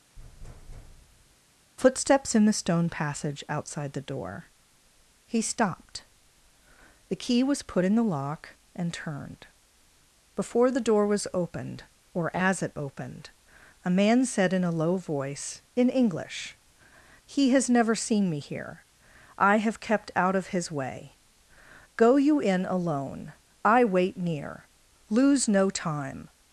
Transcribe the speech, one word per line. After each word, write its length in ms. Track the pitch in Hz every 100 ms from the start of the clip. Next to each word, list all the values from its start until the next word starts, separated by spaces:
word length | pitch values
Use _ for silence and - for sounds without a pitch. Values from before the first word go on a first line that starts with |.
| _ - - - - - - - - - _ _ _ _ _ _ _ -
Footsteps 560 | 262 262 - 269 -
in 80 | 220
the 80 | 214
stone 380 | 208 - 170 170
passage 520 | - 151 143 151 143 -
outside 460 | 151 - - 143
the 80 | 143
door. 460 | 135 135 90 98 - _ _ _ _ _ _ _
He 160 | _ 233
stopped. 640 | - - 208 - - - _ _ _ _ _ _ _ - - _ _
The 80 |
key 260 | 185 - 240
was 200 | 262 285
put 240 | - 190
in 120 | 185
the 140 | 220 226
lock, 460 | 147 139 156 - - _
and 160 | - 170
turned. 540 | - - 139 - - - _ _ _ _ _ _ _ _
Before 360 | - 185 240 254
the 100 | 254
door 240 | 233 208
was 220 | 208 208 -
opened, 480 | 185 170 143 131 131 - _ _
or 200 | 180 160
as 280 | 175 185 180
it 100 | 165
opened, 540 | - 143 - 135 151 - _ _ - - _
a 60 | 180
man 340 | 180 208 240
said 300 | 262 - 185
in 100 | 185
a 60 | 180
low 260 | 165 160 185
voice, 640 | 175 143 135 143 - - _
in 160 | - 247
English: 680 | 262 240 156 - - - - _ _ _ - - - _
"He 240 | - 269
has 180 | 262 240
never 260 | 247 226
seen 360 | 220 - 214 190
me 80 | 147
here; 480 | - 131 120 - _ _ _ - - -
I 200 | 196 214
have 340 | 214 - -
kept 220 | 208 -
out 220 | - 180 190
of 180 | 180
his 160 | 185 170
way. 460 | 147 131 - 143 _ _ _ _ - - - - -
Go 180 | 233
you 240 | 285 277 294
in 280 | 208 185 -
alone; 680 | 185 170 143 135 - - - _ _
I 200 | 202 240
wait 320 | 240 185 185 -
near. 520 | 175 151 - - - _ _ _ _
Lose 380 | 214 277 277 226
no 220 | 196 196
time!" 580 | - 175 147 135 82 - _ _